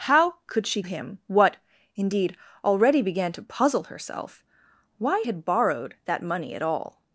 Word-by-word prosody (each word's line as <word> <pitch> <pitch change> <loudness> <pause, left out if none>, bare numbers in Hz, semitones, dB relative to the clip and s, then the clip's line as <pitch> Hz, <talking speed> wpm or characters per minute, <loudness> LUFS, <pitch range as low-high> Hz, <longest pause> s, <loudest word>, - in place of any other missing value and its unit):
How 330 +5 +6
could 220 -2 -1
she 205 - 0
him 195 +2 -9
what 200 -1 +5 0.4
indeed 195 -3 0 0.3
already 230 +8 +5
began 185 -3 -1
to - - -12
puzzle 275 +4 +1
herself, - - -11 0.5
why 225 - +1
had 180 -9 -5
borrowed 175 - +1
that - - -2
money 170 -1 -4
at - - -6
all? 160 -1 -3
195 Hz, 150 wpm, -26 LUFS, 180-230 Hz, 0.5 s, How